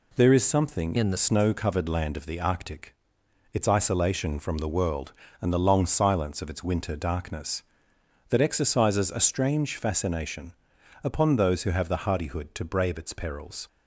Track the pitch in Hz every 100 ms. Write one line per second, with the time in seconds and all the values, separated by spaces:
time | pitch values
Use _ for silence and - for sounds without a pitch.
0 | _ - 123 131 - 147 151 - 82 117
1 | 101 90 - 107 104 107 107 92 82 82
2 | 78 76 76 85 85 90 - - - _
3 | _ _ _ _ _ 101 98 104 - 90
4 | 87 98 82 73 - 80 78 85 87 71
5 | 67 _ - _ 90 87 92 95 90 -
6 | 101 92 73 - 80 73 87 87 - 76
7 | 90 87 - 78 80 - _ _ _ _
8 | _ _ _ 120 151 - 143 127 110 101
9 | 95 - - - 131 151 147 - 113 98
10 | 98 85 78 - 76 - _ _ _ -
11 | 135 - 156 127 92 90 101 90 85 87
12 | - 95 76 78 73 - 82 95 92 80
13 | - - 82 73 73 - - _